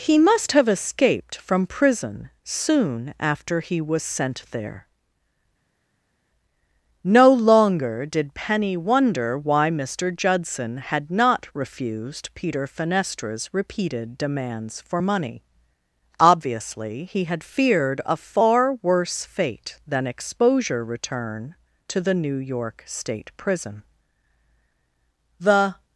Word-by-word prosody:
"He 310 -1 +4
must 425 +8 +5
have 290 -4 +6
escaped 220 +5 +1
from 185 -1 -1
prison 270 +2 0
soon 145 - -1
after 155 +3 -1
he 170 +1 -4
was 160 0 -2
sent 130 -4 -4
there!" 110 -4 -10 2.1
No 250 +8 +9
longer 195 - +4
did 150 -2 -4
Penny 210 -3 -1
wonder 175 - +1
why 150 +2 +2
Mister 165 +5 -3
Judson 170 - -2
had 145 +2 -4
not 240 +6 +3
refused 125 -1 -8
Peter 145 -5 -5
Fenestra's 160 - -4
repeated 155 - -5
demands 125 -6 -6
for 175 -1 -4
money. 195 - -3 0.8
Obviously 130 -6 +3
he 190 0 -3
had 170 -2 -5
feared 155 - +1
a 160 - 0
far 245 - +3
worse 180 0 0
fate - - -5
than 130 -3 -2
exposure 235 - 0
return 120 +2 -8 0.3
to 190 - -2
the 190 +1 +1
New 145 -6 -2
York 125 -4 -7
state 105 - -8
prison. 115 - -4 1.6
The 200 0 +4
160 Hz, 110 wpm, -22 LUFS, 130-200 Hz, 2.1 s, No